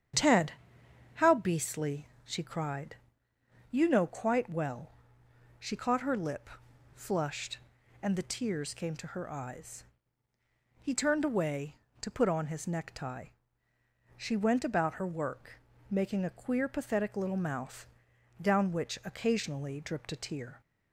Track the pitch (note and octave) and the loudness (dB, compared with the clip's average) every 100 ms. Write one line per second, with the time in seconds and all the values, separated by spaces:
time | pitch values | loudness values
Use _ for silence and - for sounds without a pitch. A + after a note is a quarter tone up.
0 | _ - D4 G#3+ D3+ - - - - - | _ 4 8 8 6 -6 -20 -20 -20 -20
1 | - - D#4+ C#4+ F#3 E3 - - D3+ C#3+ | -20 4 6 6 4 0 -2 -2 -2 -4
2 | - - - - D#3 E3+ D3+ C#3 D3 - | -10 -20 -8 -8 -6 -4 -4 -4 -8 -16
3 | _ _ _ _ _ - - B3 E4+ A#3+ | _ _ _ _ _ -20 -4 2 6 6
4 | E3+ - A3+ B3 A#3+ E3 D3 A#2+ D3+ - | 4 0 2 2 0 -2 -2 -4 -12 -20
5 | - _ - - - - - G3+ - B3 | -20 _ -20 -20 -20 -14 -8 -4 0 0
6 | B3+ A#3+ D#3+ C#3 - - - - - - | 0 -2 -2 -6 -10 -20 -20 -20 -20 -18
7 | - F#3 D3 - - - - _ _ - | -2 0 0 -4 -10 -12 -16 _ _ -6
8 | G3+ F#3 - - A#3 D#3+ C#3+ - E3+ D#3 | -2 -2 -2 -4 -2 -2 -4 -4 -4 -4
9 | D#3+ F#3 - D3 B2 B2+ - - - _ | -8 -8 -6 -6 -8 -10 -16 -18 -20 _
10 | _ _ _ _ _ _ _ _ - B3+ | _ _ _ _ _ _ _ _ -4 0
11 | D4 D4+ D4 G#3+ D#3 C#3+ D3 - _ _ | 2 2 2 2 2 -2 -6 -12 _ _
12 | A3 - A3 D#3+ D3+ D#3 - E3 - - | -10 2 4 4 -2 -4 -2 -4 -4 -8
13 | C3+ B2+ B2+ _ _ _ _ _ _ _ | -8 -8 -14 _ _ _ _ _ _ _
14 | _ - - A3 G#3+ B3 B3+ F#3 D#3+ - | _ -14 -2 2 4 2 2 2 2 0
15 | F#3+ E3 C#3+ - - - _ - - G3 | -6 -2 -4 -4 -16 -20 _ -20 -2 -2
16 | G3 G3+ F3+ - - B3 C4+ C#4+ - G#3+ | 0 0 -2 -4 -2 0 0 -4 -2 -2
17 | G#3 G3+ F#3+ F#3+ E3+ C3+ C3 - - - | 0 -2 -2 0 -2 -4 -8 -14 -20 -20
18 | _ _ _ - F3+ G3 G3 E3+ - - | _ _ _ -2 4 4 4 0 -2 -6
19 | C#3 - A3+ A3 - C#3 C#3+ C#3 D3+ D#3 | -8 -2 2 2 0 -4 -4 -6 -6 -6
20 | - D3 - D3 A#2 - _ _ _ | -6 -10 -6 -8 -8 -16 _ _ _